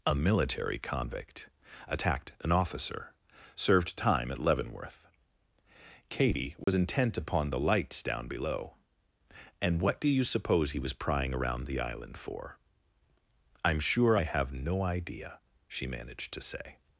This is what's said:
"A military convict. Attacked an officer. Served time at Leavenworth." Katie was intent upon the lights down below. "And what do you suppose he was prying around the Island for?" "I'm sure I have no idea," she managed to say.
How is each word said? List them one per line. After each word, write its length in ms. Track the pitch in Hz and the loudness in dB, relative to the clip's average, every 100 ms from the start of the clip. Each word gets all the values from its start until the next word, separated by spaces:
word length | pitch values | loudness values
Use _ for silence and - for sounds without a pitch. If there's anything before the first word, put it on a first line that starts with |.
"A 120 | - | 0
military 640 | 69 82 104 67 - 50 53 | 2 4 4 2 0 -4 -4
convict. 680 | - 65 58 50 - - - _ - - - | -4 -4 -4 -6 -10 -16 -18 _ -20 -20 -6
Attacked 440 | 76 98 67 - - | 0 0 0 -6 -4
an 100 | 80 | 2
officer. 640 | 87 90 - - - - _ _ - - | 4 2 -2 -4 -4 -12 _ _ -20 -16
Served 400 | - - 95 87 | 0 6 6 4
time 360 | - 117 69 62 | 0 2 2 0
at 80 | 60 | 0
Leavenworth." 680 | 80 67 57 50 50 - - _ _ _ _ _ _ - - - _ | 2 2 0 -8 -12 -14 -20 _ _ _ _ _ _ -20 -20 -20 _
Katie 460 | - 135 78 65 - | 0 2 2 -4 -2
was 180 | - | 2
intent 440 | 95 90 - 123 - | 2 2 2 0 0
upon 340 | 76 85 73 | -2 0 0
the 80 | 64 | 0
lights 420 | 78 104 76 - | 2 0 2 -2
down 280 | 58 57 58 | 0 -6 -6
below. 480 | 60 78 53 - _ _ _ _ _ _ - - _ | -4 -4 -4 -8 _ _ _ _ _ _ -20 -20 _
"And 220 | 90 85 | 0 4
what 180 | 92 - | 2 2
do 80 | 147 | 2
you 160 | 135 | 2
suppose 460 | 123 110 - 90 73 | 2 2 2 2 2
he 100 | 69 | 0
was 140 | 65 | -4
prying 400 | - - 71 65 | -4 -2 0 0
around 320 | 64 62 60 67 | -2 -2 -4 -4
the 140 | 65 | -4
Island 360 | 60 55 55 - | -4 -8 -12 -12
for?" 440 | - 50 - - _ _ _ _ _ _ _ _ _ - | -10 -10 -12 -18 _ _ _ _ _ _ _ _ _ -2
"I'm 160 | 87 78 | 0 2
sure 360 | - - 117 | 2 4 6
I 100 | 110 | 4
have 280 | 76 76 67 | 2 0 -2
no 300 | 65 71 95 | -2 -2 0
idea," 580 | 92 87 87 - - - _ _ _ | 0 -2 -6 -10 -12 -16 _ _ _
she 220 | - 64 | -6 -6
managed 460 | 58 60 - - | -8 -10 -10 -8
to 80 | - | -2
say. 380 | - - - - _ | -2 -2 -10 -18 _